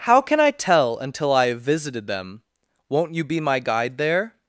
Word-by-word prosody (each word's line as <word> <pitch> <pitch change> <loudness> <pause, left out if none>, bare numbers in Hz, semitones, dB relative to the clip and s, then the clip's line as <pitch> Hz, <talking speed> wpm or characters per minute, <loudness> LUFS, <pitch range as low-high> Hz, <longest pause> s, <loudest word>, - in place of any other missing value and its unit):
"How 240 +2 +7
can 300 +3 0
I 300 -1 +7
tell 175 - +2
until 140 +2 -4
I 130 -2 +4
have 120 0 -5
visited 145 -5 -3
them? 95 +1 -8 0.5
Won't 160 +4 -1
you 165 - -2
be 160 +1 -4
my 140 -4 0
guide 120 +1 -2
there?" 180 +9 0
145 Hz, 200 wpm, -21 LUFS, 120-165 Hz, 0.5 s, How